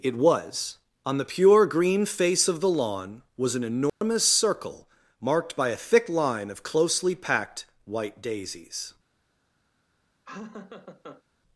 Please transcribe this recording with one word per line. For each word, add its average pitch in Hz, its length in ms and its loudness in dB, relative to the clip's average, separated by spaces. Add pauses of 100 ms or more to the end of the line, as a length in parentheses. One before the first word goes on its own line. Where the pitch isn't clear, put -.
It 127 120 0
was. 117 640 2 (260)
On 135 140 -2
the 147 120 -6
pure 196 360 8
green 185 400 0
face 180 400 0
of 170 120 -2
the 185 100 0
lawn 107 520 -4 (160)
was 123 160 -2
an 123 100 -2
enormous 143 640 -2
circle - 640 0 (320)
marked 156 360 -2
by 131 140 0
a 113 60 -4
thick 233 340 2
line 131 420 -2
of 98 140 -12
closely 170 520 0
packed - 500 -2 (180)
white 107 380 -6
daisies. 101 720 -8 (2750)